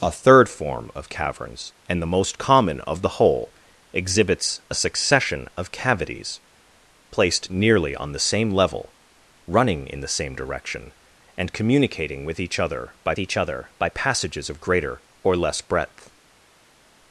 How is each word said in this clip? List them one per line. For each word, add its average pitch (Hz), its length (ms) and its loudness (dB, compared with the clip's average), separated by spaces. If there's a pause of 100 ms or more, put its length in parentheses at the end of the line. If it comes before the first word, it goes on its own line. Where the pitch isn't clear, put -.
A 87 60 2
third 131 400 8
form 64 460 -6
of - 140 -12
caverns, 64 640 -8 (140)
and 90 140 0
the 82 60 -4
most 92 320 0
common 107 420 4
of 85 220 -6
the 98 160 -2
whole, 76 340 4 (400)
exhibits 92 720 0
a - 80 -6
succession - 800 0
of - 160 -8
cavities, 101 680 -4 (720)
placed - 400 0
nearly 95 440 4
on 73 160 -8
the 69 80 -8
same 107 320 0
level, 95 440 0 (500)
running 90 400 0
in 69 160 -10
the 67 60 -8
same 71 260 -4
direction, 65 600 -10 (440)
and 92 160 -4
communicating 101 720 0
with 80 140 -6
each 90 180 -4
other 76 460 -4
by 82 140 0
each 95 160 -6
other 80 440 -4
by 90 100 0
passages - 640 -4
of 73 100 -10
greater 78 440 -2 (200)
or 92 140 4
less 82 240 0
breadth. - 500 -4 (1000)